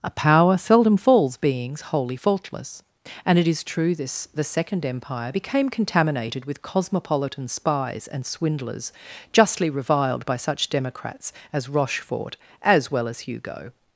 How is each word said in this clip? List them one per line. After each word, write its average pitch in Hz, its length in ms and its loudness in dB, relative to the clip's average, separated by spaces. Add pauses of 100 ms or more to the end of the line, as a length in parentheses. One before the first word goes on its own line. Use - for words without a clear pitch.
A 185 60 -4
power 170 480 6
seldom 220 400 4
falls 185 400 4
beings 131 440 -2
wholly 131 340 -2
faultless; - 720 -4 (420)
and 175 120 6
it 170 100 4
is 160 160 0
true 170 300 -2
this 143 400 -6
the 151 100 -2
Second 165 420 -4
Empire 127 460 -6
became 269 400 -2
contaminated 143 760 0
with 143 160 -8
cosmopolitan 147 880 -2
spies 127 600 -2
and 131 180 -6
swindlers, 143 680 -6 (400)
justly 196 360 4
reviled 135 560 0
by 127 120 -2
such - 320 -4
democrats - 640 -6 (180)
as 131 180 -4
Rochefort - 680 -2 (240)
as 175 300 4
well 120 160 0
as 117 140 -8
Hugo. 120 500 -10 (240)